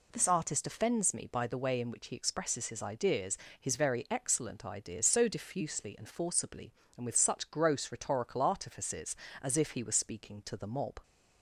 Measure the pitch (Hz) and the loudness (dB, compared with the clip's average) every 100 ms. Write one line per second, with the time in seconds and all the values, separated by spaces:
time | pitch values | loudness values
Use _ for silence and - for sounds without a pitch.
0 | _ 233 - 180 - 151 147 - 226 240 | _ 2 4 4 2 -2 -2 0 2 4
1 | 185 107 - 123 120 131 131 123 120 110 | 2 0 -4 -2 -2 0 0 0 -2 -6
2 | - 120 - - 185 - - 113 104 110 | -10 -4 -2 -2 -4 -4 -4 -6 -6 0
3 | 196 127 95 - - - - - 147 123 | 2 2 0 -6 -8 -6 -2 2 2 2
4 | - 247 - - 110 - 101 101 - 87 | 0 -4 0 0 0 -8 -10 -10 -8 0
5 | - 240 240 160 - - 151 - 104 - | 4 4 4 0 -6 -6 -4 -6 -8 -12
6 | 110 - 175 - - - 117 _ _ - | -12 -4 0 0 -2 -10 -14 _ _ -8
7 | 120 - - - - 151 160 139 - 123 | 0 4 4 2 -4 2 4 4 -2 -8
8 | - 135 117 123 147 190 - - - 85 | 0 0 0 2 2 2 -6 -8 -6 -6
9 | 78 - - - 139 135 147 131 110 - | -6 -10 -12 -6 0 2 2 0 0 0
10 | - 113 - 104 - 104 101 131 113 - | 0 -8 -10 -12 -8 -6 -4 -2 -4 -6
11 | _ _ _ _ | _ _ _ _